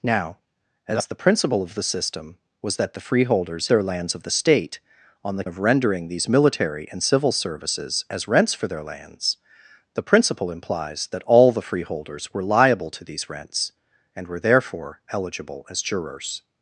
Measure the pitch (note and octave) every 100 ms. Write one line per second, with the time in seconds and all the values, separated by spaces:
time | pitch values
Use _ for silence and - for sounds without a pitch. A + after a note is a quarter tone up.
0 | B2 A2 E2 - _ _ _ _ - A2
1 | - - F3+ G#3 D3 A2 F2+ G#2 - F#2
2 | - - D#2 F2 _ _ G#2+ - G2 -
3 | - B2 B2 G#2+ E2+ E2+ - A#2 F#2+ F2+
4 | F2 F2 - - - C#3 E2 - _ _
5 | _ _ G2+ G2 F2+ F2 G#2 C3+ B2 F#2
6 | E2 F2 A2 B2+ D3 - E2+ D2+ D#2 F#2+
7 | - C3+ C#3+ - F#2 D2+ C#2+ - C#2+ -
8 | - F#2+ - B2+ A3 - F#2+ E2 D2+ D2
9 | D2+ - - - _ _ _ _ _ -
10 | - G#3+ - - F2+ E2+ - E2+ D2+ D2+
11 | - F#2 - A#2+ B2+ A2+ - F2+ E2+ D#2+
12 | D#2 D2 - G2+ F#2+ G#2+ C3 G#2+ D#2+ -
13 | - D2+ - D2+ D2 - - _ _ _
14 | _ F#2 F2 F2 A2 B2+ - F2 D2 -
15 | _ G#2+ F2+ - D2+ C#2 - F#2 - G2
16 | D#2 C#2 - - _ _